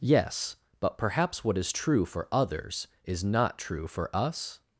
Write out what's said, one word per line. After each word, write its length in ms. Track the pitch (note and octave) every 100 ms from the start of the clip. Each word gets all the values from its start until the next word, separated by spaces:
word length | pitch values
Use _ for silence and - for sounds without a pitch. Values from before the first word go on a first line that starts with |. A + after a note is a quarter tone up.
"Yes." 540 | B2 C#3+ G#2 - - - _ _
"But 180 | G2 -
perhaps 460 | G#2+ C#3 F3 -
what 160 | A2+ F#2
is 120 | F2+
true 360 | - - C#3 E2+
for 200 | F2 -
others 560 | B2 A2+ D#2+ - - - _
is 180 | - F2+
not 360 | G2 A2+ A#2 -
true 280 | - D#2 D#2+
for 220 | - E2+ F#2+
us?" 440 | C3+ - - - _